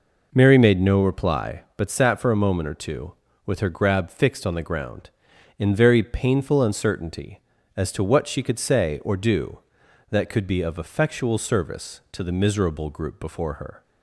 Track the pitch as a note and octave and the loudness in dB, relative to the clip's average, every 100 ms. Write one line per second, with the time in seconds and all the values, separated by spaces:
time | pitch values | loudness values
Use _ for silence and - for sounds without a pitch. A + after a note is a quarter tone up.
0 | _ _ _ B2+ C3 C3+ A2+ F#2 F#2+ G2 | _ _ _ 6 8 8 8 6 4 4
1 | G2 - F#2 C#2+ G#1+ - _ - G#2 - | 2 0 -2 -2 -6 -12 _ -8 -6 2
2 | B2 G2+ B2+ G#2+ G2+ F2+ D2+ D#2 - C2+ | 2 2 0 2 2 0 -4 -8 -10 -10
3 | - _ _ _ - F#2+ G2 E2 G2+ G2 | -10 _ _ _ -8 -4 -4 0 2 2
4 | F2 - C3+ - G2+ E2+ D#2 D#2+ B1+ G#1 | -2 0 -2 0 -6 -4 -4 -6 -6 -14
5 | - _ _ _ _ _ G2+ G2+ A#2+ A#2+ | -20 _ _ _ _ _ -2 6 6 6
6 | G2+ - C3 C3+ C3+ D3 A2+ G2+ A2 F#2+ | 2 -2 0 0 0 0 0 0 -2 -2
7 | E2 - C#2+ G2 _ _ _ - F#2 - | -8 -10 -14 -18 _ _ _ -6 -6 -2
8 | F#2+ C#3 - - B2+ A#2+ - C3 E2 D2 | 2 2 0 -6 -4 -6 0 0 0 -4
9 | - F#2+ A2+ F#2 B1 - _ _ _ _ | -6 -2 0 0 -4 -14 _ _ _ _
10 | _ G#2 F2+ A#2 F#2+ F#2 E2 E2 D#2+ - | _ -4 -2 -6 -2 -4 -4 -6 -10 -4
11 | D#3 - B2 A2 - G#2+ D#2+ G1+ - - | -4 -2 -4 -4 -2 -2 -2 -10 -14 -20
12 | _ - F2 F2+ G#2 G#2 F2+ D2+ D#2 D2 | _ -10 -6 0 0 0 -2 -2 -10 -8
13 | D2+ - D#2+ - D#2+ C#2+ - - _ _ | -10 -8 -14 -8 -8 -8 -14 -18 _ _